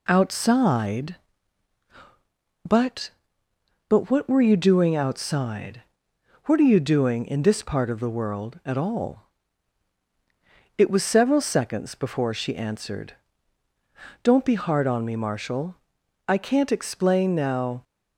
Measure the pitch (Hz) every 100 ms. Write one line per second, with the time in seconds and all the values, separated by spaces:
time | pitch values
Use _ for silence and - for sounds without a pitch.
0 | - 185 190 - - 247 233 120 104 110
1 | 147 175 _ _ _ _ _ _ _ -
2 | - _ _ _ _ _ 180 220 247 -
3 | - _ _ _ _ _ _ _ _ 208
4 | - 269 - 262 233 202 190 185 170 156
5 | 135 131 - 147 120 104 95 98 _ _
6 | _ _ _ _ - 302 285 202 147 147
7 | 127 117 117 143 160 214 - 147 120 113
8 | 120 113 110 101 110 170 - 131 180 226
9 | 90 - _ _ _ _ _ _ _ _
10 | _ _ _ _ _ _ _ - 208 190
11 | - 220 247 294 - 151 117 113 135 -
12 | 135 - 117 110 - 87 110 107 - 104
13 | 107 - _ _ _ _ _ _ _ _
14 | - - - 262 262 214 175 147 131 120
15 | 113 113 110 104 - 123 165 - _ _
16 | _ _ - 196 - 277 277 226 - -
17 | 185 185 190 170 139 127 127 123 _ _
18 | _